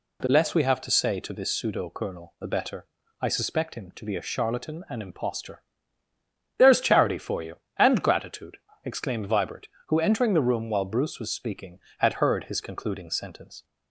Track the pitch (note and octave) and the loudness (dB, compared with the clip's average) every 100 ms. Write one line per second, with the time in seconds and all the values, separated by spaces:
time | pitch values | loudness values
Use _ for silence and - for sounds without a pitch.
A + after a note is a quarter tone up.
0 | _ _ B2 C#3+ E3 E3+ C3 C3 - - | _ _ 2 4 4 2 2 0 0 0
1 | A#2+ F#2+ - G2+ F#2+ - A2+ G2 F2+ - | 0 -2 -4 -6 -6 -2 -2 -2 -6 -4
2 | G#2 F2+ F2 _ G2 G2 - F#2 _ _ | -6 -6 -14 _ -4 -4 -4 -12 _ _
3 | _ _ A#2 - A2+ D#3+ D#3+ - F2 - | _ _ -2 -2 -2 -2 -4 -8 -12 -10
4 | G#2+ F#2 - - A2+ A#2+ - D#3 - A#2+ | -4 -4 -4 -2 0 -2 -4 -10 -8 -8
5 | G2 - G#2 - - - _ _ _ _ | -8 -6 -6 -6 -10 -16 _ _ _ _
6 | _ _ _ _ _ - C4 B3+ - - | _ _ _ _ _ 6 8 8 6 4
7 | A2 F#2 - F#2+ D#2+ E2 _ - A#3 A3+ | 6 0 -2 -4 -4 -12 _ 4 4 6
8 | - F2 F#2 - E2 - _ - C3 - | 2 2 0 -12 -14 -16 _ -10 -8 -6
9 | - A#2 G2+ G#2+ F#2 - - _ - D#3+ | -4 -4 0 0 0 -6 -16 _ -2 2
10 | E3 A3 A#3+ F3+ B2 A#2 A2+ G#2 F#2+ A2+ | 2 2 2 4 4 0 0 0 0 0
11 | D3+ - G#2+ - A#2 G2+ F2+ F2 _ - | -2 -4 -8 -6 -6 -6 -10 -16 _ 0
12 | - - C#3+ G2+ - G2+ - F#2+ G#2+ F#2 | 0 2 2 2 -2 -8 -6 -6 -4 -4
13 | E2 - F#2+ - F2+ - _ _ _ | -6 -8 -8 -14 -18 -20 _ _ _